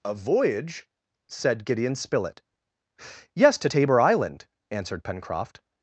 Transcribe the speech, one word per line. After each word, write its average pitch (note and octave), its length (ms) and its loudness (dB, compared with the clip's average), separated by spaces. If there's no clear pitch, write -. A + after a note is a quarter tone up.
"A G#2 120 -6
voyage?" D3 720 -2
said A#2 360 -2
Gideon B2 300 -2
Spilett. - 480 -6
"Yes, C4+ 240 6
to D3 100 0
Tabor C3+ 320 4
Island," A#2+ 480 2
answered G2 320 -8
Pencroft. F2+ 580 -8